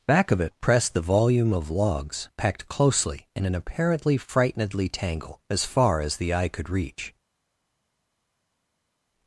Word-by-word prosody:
Back 195 0 +5
of 95 - +3
it 80 - -3
pressed 120 0 +3
the 90 - +1
volume 115 +6 +3
of 80 -4 -3
logs 80 -6 -2
packed - - -3
closely 125 - +1
in 95 - -3
an 95 - -1
apparently 150 - 0
frightenedly 110 -8 -1
tangle 85 -5 -6
as - - +1
far 80 - +3
as 75 0 -2
the 85 0 -3
eye 90 0 0
could - - -9
reach. 90 -2 -5
95 Hz, 145 wpm, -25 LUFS, 85-120 Hz, -, Back